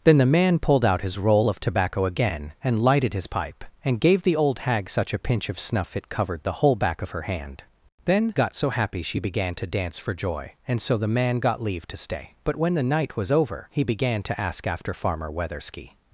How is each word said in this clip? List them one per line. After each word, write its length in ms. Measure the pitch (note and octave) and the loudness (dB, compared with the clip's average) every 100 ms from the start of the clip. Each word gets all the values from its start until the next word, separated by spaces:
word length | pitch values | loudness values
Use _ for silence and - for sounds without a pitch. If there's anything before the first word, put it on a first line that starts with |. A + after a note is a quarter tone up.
Then 140 | E3 D3+ | 8 8
the 80 | |
man 320 | B2+ D#3+ F#3 E3+ | 6 6 4 2
pulled 260 | - C3+ | 4 4
out 200 | A2 F2+ | 4 2
his 160 | G2 F#2+ | -2 0
roll 280 | G#2 G#2+ A2+ | 4 4 4
of 120 | F#2+ | 0
tobacco 460 | - F#2+ F#2 - | -2 0 0 0
again, 480 | F#2+ F2 A2+ D#2+ D2+ - | -2 0 -2 -2 -10 -6
and 180 | C3+ A2+ | -2 2
lighted 320 | B2 C#3 B2 | 4 2 0
his 140 | G2 - | -4 -4
pipe, 360 | F#2+ D2+ - - _ | -6 -6 -12 -18 _
and 160 | C#3+ A2+ | -4 2
gave 220 | D#3+ F#3+ | 4 4
the 120 | F#3 | 2
old 240 | D#3 D3 B2+ | 2 0 0
hag 300 | - A2+ F#2 | 0 -2 0
such 240 | - G2+ | -2 -2
a 60 | G#2 | -4
pinch 280 | - A#2 - | -2 -2 -2
of 120 | F#2 | -4
snuff 360 | - G#2+ F#2 | -2 -2 -2
it 140 | - - | -8 -6
covered 320 | - F#2+ E2 | -4 -4 -2
the 200 | F#2+ - | -6 2
whole 120 | D3 | 2
back 280 | A2+ F#2+ E2 | 4 0 -2
of 80 | F#2+ | -6
her 120 | F2+ | -6
hand. 400 | E2 F2 C#2+ C#2 - _ _ _ | -6 -6 -8 -14 -20 _ _ _
Then 280 | - G3 A3+ | 0 0 0
got 220 | G3+ A2+ - | 0 -2 0
so 160 | C#3+ | -2
happy 300 | B2 G#2 F2+ | 0 -2 -2
she 180 | E2 G2 | -4 -4
began 360 | F#2 G#2 F#2 F2 | -4 -2 -4 -4
to 100 | F2+ | -4
dance 320 | G#2 F2 - | -4 -4 -6
for 160 | - | -6
joy, 400 | F2 F#2+ D2+ C2+ _ - | -4 -4 -4 -10 _ -4
and 140 | A#2+ | -2
so 160 | - A#2 | 0 0
the 100 | G#2+ | 2
man 320 | A#2 B2 A#2+ | 2 0 0
got 220 | B2 A2+ | 0 0
leave 260 | A2+ F2 - | -4 -4 -6
to 100 | - | -10
stay. 380 | - D2+ - _ | -6 -8 -8 _
But 140 | - D3+ | -6 -2
when 160 | E3 | 0
the 100 | F3 | 2
night 320 | B2 D#3 D3 - | 2 0 -2 -2
was 160 | F#2 | 2
over, 380 | D3 C#3+ C2+ - | 2 2 -4 -6
he 120 | - | -2
began 380 | B2+ G#2+ B2+ A2 | 0 0 0 0
to 180 | - - | -2 -2
ask 260 | F#2 - - | -2 -2 -4
after 260 | E2+ - | -4 -4
Farmer 380 | F#2 G2 D#2+ D#2 | -2 -2 -2 -4
Weathersky. 640 | D#2+ E2 D#2 - - B1+ _ _ | -4 -4 -4 -8 -10 -14 _ _